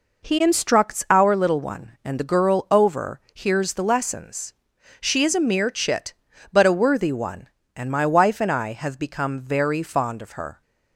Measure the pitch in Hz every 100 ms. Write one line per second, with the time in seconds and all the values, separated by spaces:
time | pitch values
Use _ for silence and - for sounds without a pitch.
0 | _ _ - 311 330 339 - 226 208 -
1 | - 190 196 202 180 151 139 - 113 _
2 | 139 135 135 180 190 190 - 208 208 160
3 | - - _ - 202 190 190 - 190 247
4 | - 101 - - - _ _ _ _ _
5 | - 269 294 359 277 190 214 - - 123
6 | - _ _ _ - 196 190 180 247 269
7 | 175 123 113 92 117 _ _ - 127 139
8 | 151 165 196 214 208 135 110 117 147 131
9 | 147 - 139 135 127 143 147 156 160 143
10 | 120 113 107 - 78 - _ _ _